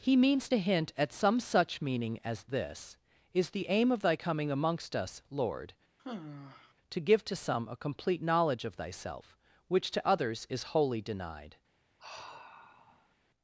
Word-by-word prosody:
he 265 +1 +5
means 265 0 +5
to 255 - +3
hint 180 -6 +1
at 145 +1 +1
some 215 +4 +3
such 180 -8 +2
meaning 120 -6 -3
as 115 -3 -6
this: - - -6 0.4
Is 180 -2 +1
the 185 -4 -5
aim 225 +6 +5
of 245 -4 +1
Thy 175 -5 +4
coming 155 -2 -2
amongst 160 +4 -1
us, - - -5
Lord, - - -4 1.2
to 185 - -4
give 215 +5 +5
to 195 - -3
some 115 -7 -2
a 120 - -10
complete 155 +5 -3
knowledge 165 -7 +2
of 115 - -7
Thyself, - - -10 0.3
which 185 +1 +1
to - - -2
others 115 -12 +1
is 130 -3 -5
wholly 135 -8 +2
denied? 85 -8 -9
165 Hz, 150 wpm, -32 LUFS, 125-200 Hz, 1.2 s, he